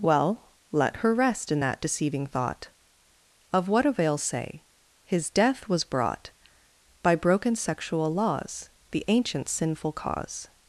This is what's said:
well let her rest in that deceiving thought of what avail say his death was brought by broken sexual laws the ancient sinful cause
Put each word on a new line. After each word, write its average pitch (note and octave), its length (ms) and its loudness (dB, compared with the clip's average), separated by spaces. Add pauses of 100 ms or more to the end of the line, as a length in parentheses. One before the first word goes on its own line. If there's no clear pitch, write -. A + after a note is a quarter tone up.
well D#3+ 480 2 (220)
let C#3+ 260 0
her A3+ 160 2
rest B3 380 0
in D3 100 2
that C3+ 220 -2
deceiving C#3+ 440 -2
thought - 440 -4 (800)
of F#3 160 2
what A3+ 180 2
avail D#3+ 320 2
say - 460 -6 (400)
his F3 260 -2
death A#3+ 380 2
was G#3+ 160 0
brought - 480 -2 (680)
by E3+ 140 4
broken G3 400 2
sexual D#3+ 580 -2
laws F3+ 560 -4 (220)
the - 160 -2
ancient A3 420 2
sinful D#3+ 420 -2
cause - 560 -8 (200)